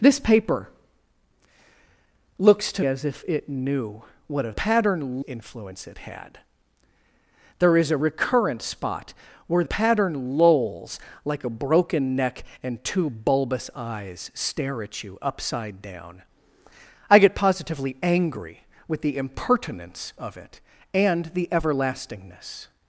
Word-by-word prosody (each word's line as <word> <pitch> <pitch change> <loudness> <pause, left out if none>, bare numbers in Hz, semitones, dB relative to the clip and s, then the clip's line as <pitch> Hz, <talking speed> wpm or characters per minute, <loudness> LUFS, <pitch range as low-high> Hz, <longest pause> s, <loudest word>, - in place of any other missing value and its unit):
This 280 +3 +8
paper 220 -4 +3 1.7
looks 210 +1 +6
to 195 - -2
as 135 +1 -1
if 145 -1 -5
it 150 -4 -3
knew 130 -5 -4 0.2
what 145 -3 -3
a 115 - -6
pattern 165 - 0
influence 110 -6 -12
it - - -17
had! - - -15 1.2
There 175 -2 +6
is 165 -2 +3
a 155 - +2
recurrent 155 - +1
spot - - -6 0.3
where 175 +1 +2
pattern 185 - 0
lolls 165 -6 +3 0.2
like 150 0 -4
a 125 - -4
broken 140 +2 +1
neck 130 -1 -2 0.2
and 125 -1 -7
two 180 -6 -1
bulbous 130 +3 -1
eyes 105 -6 -9
stare 135 -3 -3
at 105 -1 -8
you 100 -2 -14
upside 110 -7 -5
down. 90 -2 -14 0.9
I 205 - +13
get 200 -1 +7
positively 165 -9 -1
angry 165 - -1 0.2
with 155 -2 -4
the 145 -2 -1
impertinence 135 - -3
of - - -10
it - - -19 0.3
and 175 -4 +2
the 180 -1 -2
everlastingness. 130 - -3
140 Hz, 125 wpm, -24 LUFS, 120-175 Hz, 1.7 s, I